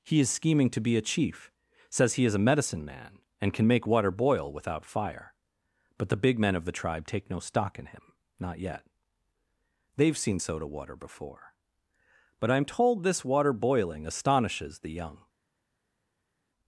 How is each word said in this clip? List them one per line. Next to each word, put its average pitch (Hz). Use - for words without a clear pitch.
He 160
is 131
scheming 151
to 117
be 117
a 107
chief. -
Says -
he 127
is 110
a 104
medicine 131
man, 127
and 101
can 110
make 117
water 107
boil 95
without 78
fire; -
but 101
the -
big 120
men 101
of 85
the 85
tribe 80
take -
no 87
stock -
in -
him -
not 90
yet. 90
They've 151
seen 95
soda 80
water 71
before. -
But 110
I'm 139
told 240
this 180
water 143
boiling 101
astonishes 101
the 80
young." 80